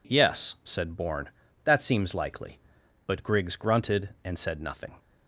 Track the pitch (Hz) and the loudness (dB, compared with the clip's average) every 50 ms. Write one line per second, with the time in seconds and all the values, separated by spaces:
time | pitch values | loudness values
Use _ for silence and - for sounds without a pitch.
0 | _ - 123 123 117 80 67 - - - - _ _ - - 95 87 82 82 - | _ 2 4 6 6 6 4 0 -2 -4 -6 _ _ -6 -4 -4 -4 -4 -4 -6
1 | 85 85 78 71 69 - _ _ _ _ _ _ _ 156 147 139 - - 131 104 | -4 -4 -4 -4 -6 -8 _ _ _ _ _ _ _ 4 4 4 4 2 2 2
2 | 98 90 - 90 76 73 - - - 50 - _ _ _ _ _ _ _ _ _ | 2 -2 -2 -4 -4 -4 -6 -10 -14 -14 -16 _ _ _ _ _ _ _ _ _
3 | _ - 95 82 - - 107 104 92 87 - - - 110 110 117 113 - 104 101 | _ -4 -4 -4 0 2 2 2 2 0 -8 -4 0 2 2 2 2 2 0 0
4 | 98 - - _ _ 92 87 - - 85 80 76 78 73 71 - - - - - | -2 -6 -14 _ _ -6 -6 -4 -4 -4 -6 -6 -8 -10 -10 -10 -14 -14 -14 -20
5 | _ _ _ _ _ | _ _ _ _ _